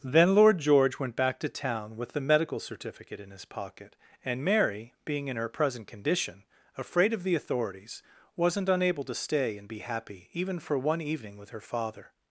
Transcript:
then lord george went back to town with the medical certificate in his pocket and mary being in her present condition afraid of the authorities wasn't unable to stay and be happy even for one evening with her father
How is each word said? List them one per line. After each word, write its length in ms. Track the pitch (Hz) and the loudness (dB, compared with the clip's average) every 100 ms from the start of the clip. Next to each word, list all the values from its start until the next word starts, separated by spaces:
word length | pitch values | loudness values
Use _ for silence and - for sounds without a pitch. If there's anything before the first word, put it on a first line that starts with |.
then 300 | 131 147 175 | 4 6 6
lord 240 | 196 214 185 | 8 8 6
george 420 | 143 143 135 - | 6 6 6 0
went 160 | 127 | -4
back 240 | 117 131 127 | 0 0 0
to 100 | 151 | -6
town 460 | - 135 113 107 | -4 -4 -4 -6
with 180 | 110 127 | -8 -6
the 80 | 147 | -4
medical 380 | 135 151 160 120 | 4 4 4 -4
certificate 600 | - 110 117 - - 98 | -6 -8 -10 -10 -14 -12
in 100 | 98 | -12
his 160 | 98 | -14
pocket 500 | - - 98 - 104 _ - - | -10 -8 -8 -10 -20 _ -20 -10
and 180 | 131 123 | -6 -2
mary 500 | 156 214 139 101 117 _ | 0 2 2 -2 -12 _
being 220 | - 147 139 | -4 -4 -2
in 100 | 120 | -4
her 120 | 113 | -4
present 360 | - 143 123 | 0 0 0
condition 580 | 104 104 107 175 - 92 _ _ _ | -12 -6 -2 0 -2 -10 _ _ _
afraid 380 | - - 175 208 | -12 -2 2 2
of 100 | 220 | 2
the 120 | 180 | 0
authorities 680 | 165 - 127 107 95 107 - _ - _ | -2 0 -2 -2 -6 -14 -16 _ -20 _
wasn't 340 | - 170 196 190 | 0 0 2 0
unable 340 | 185 180 165 | 2 2 0
to 100 | 135 | -4
stay 440 | 117 - 147 123 104 | -6 -2 0 0 -4
and 100 | 101 | -10
be 120 | 110 | -10
happy 500 | - 113 - 95 90 | -6 -6 -6 -16 -10
even 260 | 170 185 175 | -6 -4 -4
for 180 | - 139 | -2 0
one 240 | 143 165 | 0 -2
evening 360 | 147 156 107 101 | -2 -4 -6 -14
with 140 | 101 | -12
her 100 | 113 | -12
father 520 | - 120 113 107 - _ _ | -6 -4 -4 -8 -20 _ _